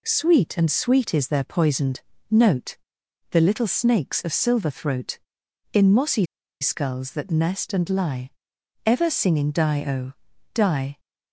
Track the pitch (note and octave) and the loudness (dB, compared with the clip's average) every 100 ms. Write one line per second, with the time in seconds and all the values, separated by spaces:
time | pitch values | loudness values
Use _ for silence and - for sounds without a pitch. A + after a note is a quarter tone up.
0 | - - D#4+ D#4+ E3 - E3 - - C4 | -4 -2 2 4 2 0 0 0 2 0
1 | A#3 D3+ C3+ C#3+ C3+ - D#3+ C#3 C3+ B2+ | 2 -2 0 -2 -2 0 0 2 -2 -4
2 | _ - _ A3 A#3 B2+ - - _ _ | _ -20 _ 4 4 2 -4 -18 _ _
3 | _ _ _ E3+ E3 G#3+ A3+ - A#3+ A3+ | _ _ _ 2 2 2 -2 0 2 0
4 | C#3 - E3+ - A#3+ A#3+ E3+ - D3+ B2+ | -2 -6 -6 -2 0 0 -2 -4 -4 -2
5 | - - _ _ _ _ _ G3+ G3 G#3 | -6 -12 _ _ _ _ _ 2 4 4
6 | D4+ - F3 _ _ _ - - C#3 B2+ | 2 -2 -2 _ _ _ -8 -4 -4 -4
7 | C3 D#3 F#3 D#3+ E3 F#3+ - F#3+ E3+ F#3+ | -6 -8 -2 0 0 -2 -4 -4 -2 -2
8 | E3+ B2+ B2+ _ _ _ _ _ - A#3+ | -2 -4 -10 _ _ _ _ _ -2 0
9 | E4+ - F#3 D#3 D3 D3 D#3 D3 D3 C3+ | 0 0 0 0 0 0 0 0 -2 -4
10 | B2+ - - - - - G3+ D3 C3+ C#3+ | -6 -12 -20 -20 -10 0 0 0 -4 -10
11 | _ _ _ | _ _ _